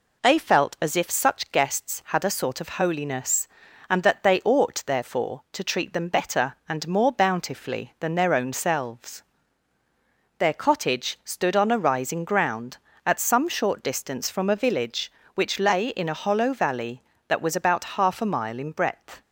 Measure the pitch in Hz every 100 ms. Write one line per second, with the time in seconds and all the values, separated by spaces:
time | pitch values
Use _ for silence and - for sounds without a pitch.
0 | _ _ 233 311 - 165 143 - 156 175
1 | 175 - - - - 156 139 - - -
2 | - 160 180 - 131 - 165 - 180 156
3 | 147 131 - - - _ - - - 185
4 | 190 - 196 185 - 277 202 - - 131
5 | - 127 113 - _ - 185 185 - 175
6 | 170 233 - 147 131 - - 156 156 190
7 | 254 240 190 180 - 131 - 113 120 _
8 | 160 170 180 139 127 127 180 160 123 117
9 | - - _ _ _ _ _ _ _ _
10 | _ _ _ _ 170 151 - 294 156 127
11 | - - - - 180 196 208 233 156 131
12 | 131 165 165 202 156 113 120 - _ _
13 | - - - 240 339 - 208 101 - -
14 | - 131 - - 190 208 254 160 117 -
15 | - _ _ - 185 - 196 185 226 -
16 | 165 156 202 208 240 262 156 123 117 123
17 | _ _ _ 156 160 175 175 175 - -
18 | 185 - 220 139 110 117 147 160 165 -
19 | - - _